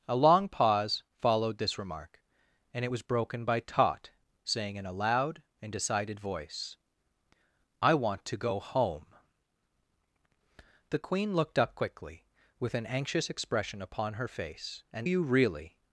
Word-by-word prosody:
A 120 - 0
long 170 +9 +8
pause 105 - +3 0.2
followed 110 -1 +2
this 105 -4 0
remark, 85 -5 -10 0.5
and 120 - -4
it 125 - -1
was 120 -4 -4
broken 120 0 -2
by 115 0 +2
Tot - - +2 0.3
saying 100 -3 -1
in 100 - -9
a 90 - -8
loud 125 - +1 0.2
and 110 0 -11
decided 105 0 -1
voice: 95 -7 -6 1.0
"I - - +7
want - - -1
to - - -4
go - - -2
home!" - - -1 1.8
The 150 - 0
Queen 195 +4 -2
looked 160 -1 +1
up - - +3
quickly, - - -7 0.4
with 120 0 -2
an 115 -2 -3
anxious 140 +6 -1
expression 110 - -3
upon 105 +3 -5
her 120 +2 -5
face, - - -9
and 110 +9 -3
you 180 +3 +2
really?" 100 - +2
115 Hz, 145 wpm, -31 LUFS, 105-130 Hz, 1.8 s, long